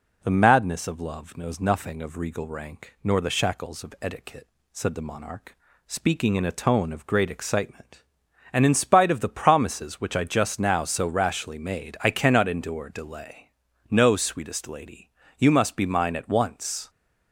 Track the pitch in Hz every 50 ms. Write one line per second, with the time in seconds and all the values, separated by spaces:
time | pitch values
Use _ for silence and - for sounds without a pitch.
0 | _ _ _ _ _ - 95 95 104 113 127 131 107 90 85 80 - - 85 82
1 | 85 80 76 76 76 80 - - 85 85 85 85 95 98 101 92 - 90 80 80
2 | 82 78 78 85 85 85 80 85 80 78 78 76 76 78 78 - - - _ _
3 | - 104 101 95 85 85 - - - 92 - - 87 80 87 - - 80 - _
4 | - 92 92 - _ - - - - _ _ _ _ _ _ - - 98 78 82
5 | 78 73 71 73 76 76 85 - _ - _ _ _ _ _ _ _ _ - -
6 | _ 160 165 - - 110 98 95 92 87 - - - 135 123 113 87 80 78 80
7 | - - 107 101 98 87 - - - - - 104 98 - - - - _ - -
8 | _ _ _ _ _ _ _ _ _ - - 127 131 143 143 - - - - 185
9 | 185 175 165 113 - 101 _ - - 156 160 156 120 82 - - - 76 - -
10 | 104 95 - 92 87 82 - 113 104 - - - 101 101 95 85 76 - - -
11 | 92 85 80 95 95 90 90 - - 80 78 78 78 92 95 80 71 78 - -
12 | - 110 - - - 135 127 117 104 92 87 85 80 82 82 80 71 - - -
13 | 78 78 78 76 73 - - - _ _ _ _ _ _ _ _ _ _ 104 110
14 | 120 123 107 92 - - - 90 78 80 82 - - - 76 73 71 - - -
15 | - _ _ _ _ _ _ _ 143 147 151 135 110 - - - 101 90 92 87
16 | 85 85 85 80 - - 95 113 117 82 73 _ - - - - - - _ _
17 | _ _ _ _ _ _